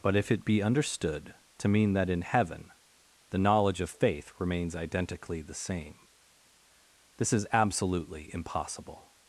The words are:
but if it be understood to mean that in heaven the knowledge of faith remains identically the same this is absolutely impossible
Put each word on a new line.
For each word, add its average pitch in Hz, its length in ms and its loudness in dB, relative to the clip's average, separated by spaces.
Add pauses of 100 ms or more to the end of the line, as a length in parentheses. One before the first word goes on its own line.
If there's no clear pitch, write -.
but 98 140 2
if 104 160 2
it 104 140 0
be 107 160 4
understood 98 720 -2 (240)
to - 80 -2
mean 104 260 4
that 95 160 2
in 90 120 0
heaven 85 520 -2 (580)
the - 80 -2
knowledge 101 420 4
of 87 100 -2
faith 80 480 -2
remains 87 360 -2
identically 85 680 -6
the 78 120 -14
same 78 540 -8 (1080)
this 113 160 0
is 104 180 2
absolutely 90 840 0
impossible - 760 -8 (160)